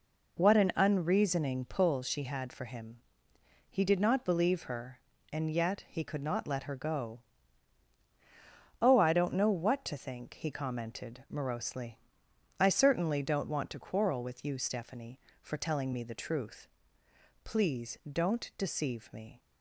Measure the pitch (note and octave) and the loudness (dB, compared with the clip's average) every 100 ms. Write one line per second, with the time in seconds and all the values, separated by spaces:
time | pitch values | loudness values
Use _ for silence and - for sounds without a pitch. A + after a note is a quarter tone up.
0 | _ _ _ - F#3+ G#3+ F#3+ - G3 G3 | _ _ _ 2 6 6 4 4 4 4
1 | D#3+ G3 G#3 F3 C#3+ C3 B2+ - F3+ C3+ | 4 4 4 2 0 -2 -4 2 2 2
2 | C3 - C3 C#3 B2+ - A#2 A#2+ A2+ A#2+ | -2 -6 -4 -6 -8 -8 -10 -8 -10 -16
3 | _ _ _ _ _ _ _ - G3 F#3+ | _ _ _ _ _ _ _ -2 2 4
4 | G#3 B3+ - E3+ F3 F3+ - A#2+ B2 B2+ | 4 2 2 2 2 0 -2 -8 -8 -16
5 | _ _ _ D#3 D#3 D#3 E3+ G3+ - - | _ _ _ -4 0 0 0 -2 -6 -8
6 | D#3 D3 C#3+ F3 - C3+ - C3+ D#3 D3+ | -6 -4 -2 -4 -2 -4 -4 -6 -4 -4
7 | A#2 A#2 _ _ _ _ _ _ _ _ | -4 -10 _ _ _ _ _ _ _ _
8 | _ _ _ - - - - _ A#3+ B3+ | _ _ _ -20 -20 -20 -20 _ 6 8
9 | D#3+ E3 F3 F#3 G#3+ F3+ F3 C#4 - D3 | 6 4 2 2 2 2 0 0 -4 -8
10 | - B2 B2 - D#3 - C#3 B2 A2+ - | -8 -10 -12 -6 -6 -4 -4 -4 -6 -8
11 | A#2 B2 - D3 C3+ A#2+ A#2+ C3 A#2 - | -12 -14 -10 -6 -4 -4 -6 -8 -10 -12
12 | _ _ _ _ _ _ F#3+ F#3 C#4 - | _ _ _ _ _ _ 2 6 4 4
13 | E3 D3 C#3 D3 - D3 - C3+ - F#3+ | 2 0 0 0 0 -2 -4 -8 -4 0
14 | G#3 B2+ B2 B2 D3 C3+ - B2 - A#2+ | 0 0 -4 -6 -6 -4 -4 -6 -8 -12
15 | A#2 B2+ _ _ - D3+ E3+ D3 C3 B2+ | -12 -14 _ _ -8 -6 -2 -2 0 -2
16 | A#2 A2+ - D#3+ G#2 - - _ _ _ | -4 -8 -4 -4 -4 -12 -20 _ _ _
17 | _ _ _ _ - A3 F#3 B2+ A#2 - | _ _ _ _ -4 0 2 0 -8 -12
18 | D3 C#3+ F3 A#3 - - G3 - C#3+ A#2 | -6 0 0 0 -4 -6 -4 -2 -2 -4
19 | - A2+ A2 A2+ _ _ | -8 -14 -14 -20 _ _